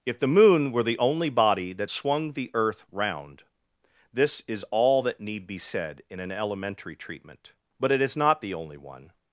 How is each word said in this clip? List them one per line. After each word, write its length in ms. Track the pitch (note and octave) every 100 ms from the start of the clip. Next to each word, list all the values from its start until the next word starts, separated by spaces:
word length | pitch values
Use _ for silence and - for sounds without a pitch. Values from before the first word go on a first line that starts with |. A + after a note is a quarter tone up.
If 140 | - A#2
the 80 | C3+
moon 440 | F3 A3 E3+ C#3
were 120 | A#2+
the 140 | A2+ A#2
only 320 | B2+ D#3+ E3
body 440 | A#2+ A2 F#2+ F2+
that 180 | F#2 G#2
swung 440 | - C#3 D3 D#3
the 180 | C#3 B2
earth 300 | A#2 A2 G#2+ _
round, 500 | G2 G#2 D#2 C#2+ C#2+ _ _ _ _ _ _ _
this 300 | A#2+ D3 - -
is 180 | A2 -
all 320 | G#2+ B2+ C3+
that 160 | B2 -
need 260 | G#2 G#2+
be 140 | F#2 F#2+
said 440 | - G#2 D#2+ D2 -
in 120 | F#2
an 100 | F#2
elementary 640 | F#2+ G#2+ G2 G2 G2 -
treatment; 560 | D#2+ - D#2+ D2 C#2+ - _ _ _
but 100 | B2+
it 100 | C3+
is 160 | C3+ D3+
not 240 | D3+ D#3
the 140 | G#2
only 220 | E2+ D#2 D2
one. 340 | C#2 C2 - _ _